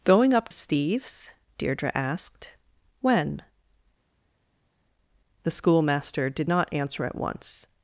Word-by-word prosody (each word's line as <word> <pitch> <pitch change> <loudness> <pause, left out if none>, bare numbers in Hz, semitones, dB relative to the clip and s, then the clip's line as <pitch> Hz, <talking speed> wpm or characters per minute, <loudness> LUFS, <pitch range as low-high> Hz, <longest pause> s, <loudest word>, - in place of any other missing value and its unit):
"Going 230 +8 +7
up 230 -1 +3
Steve's?" 170 - -1 0.2
Deirdre - - -2
asked. 485 0 -4 0.5
"When?" 260 -2 +2 2.0
The 165 - -1
Schoolmaster 145 -5 +3
did 155 +5 -3
not 175 0 +2
answer 140 -2 -3
at - - -5
once. - - -6
170 Hz, 100 wpm, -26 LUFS, 145-225 Hz, 2.0 s, Going